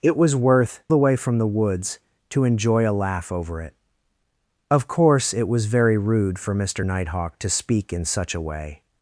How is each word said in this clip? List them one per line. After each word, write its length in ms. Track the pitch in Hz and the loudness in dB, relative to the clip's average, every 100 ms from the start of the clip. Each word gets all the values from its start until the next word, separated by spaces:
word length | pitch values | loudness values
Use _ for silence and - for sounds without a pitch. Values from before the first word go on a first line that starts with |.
It 160 | 151 156 | 2 2
was 180 | 165 | 2
worth 460 | 139 127 127 117 - - | 4 4 4 2 -4 0
the 100 | 156 | 2
way 180 | 139 131 | 4 2
from 240 | - 117 | 0 0
the 80 | 110 | 0
woods 500 | 104 107 92 92 - _ _ _ | 0 -2 -2 -6 -12 _ _ _
to 140 | 139 | 0
enjoy 440 | 127 113 113 113 113 | 2 2 2 2 2
a 60 | |
laugh 380 | 101 98 92 - | 0 -2 -4 -6
over 280 | 90 82 82 | -8 -6 -10
it." 140 | 80 _ _ _ _ _ _ _ _ _ _ | -12 _ _ _ _ _ _ _ _ _ _
Of 160 | 147 - | 0 0
course 480 | - 165 139 - | 2 4 4 2
it 140 | 104 101 | -4 -2
was 180 | 117 107 | -2 0
very 320 | 120 117 107 | 2 4 2
rude 400 | 104 113 98 92 | 2 0 0 -2
for 160 | - | -4
Mister 320 | 101 98 - | -2 -2 -4
Nighthawk 560 | 95 95 85 90 85 _ | -4 -2 -4 -6 -6 _
to 100 | 98 | -6
speak 440 | - - 110 - | -6 -2 -2 -2
in 100 | 87 | -6
such 320 | 82 - 90 | -4 -4 -4
a 60 | 85 | -6
way. 420 | 80 76 76 71 _ _ | -6 -8 -10 -14 _ _